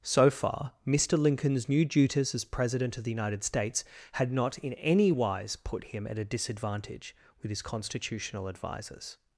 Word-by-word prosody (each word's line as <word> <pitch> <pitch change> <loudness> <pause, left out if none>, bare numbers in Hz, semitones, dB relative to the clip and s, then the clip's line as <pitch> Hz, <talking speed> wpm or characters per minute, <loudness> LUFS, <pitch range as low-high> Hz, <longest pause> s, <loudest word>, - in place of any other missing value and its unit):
So 135 +1 +7
far, 140 -1 -3
Mister 145 +4 +4
Lincoln's 140 -5 +2
new 150 +4 +5
duties 140 -3 +3
as 120 -4 -1
President 125 +1 -1
of 120 - -7
the 120 - -3
United 105 -2 -3
States - - 0 0.3
had 130 -1 0
not 130 0 0
in 135 -3 -6
any 180 +8 +5
wise 105 - 0
put - - -8
him 105 0 -8
at 110 0 -6
a 110 - -3
disadvantage 105 -2 -5 0.3
with 110 - -7
his 105 -2 -4
constitutional 105 -1 -5
advisers. 95 -2 -9
125 Hz, 165 wpm, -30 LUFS, 105-140 Hz, 0.3 s, So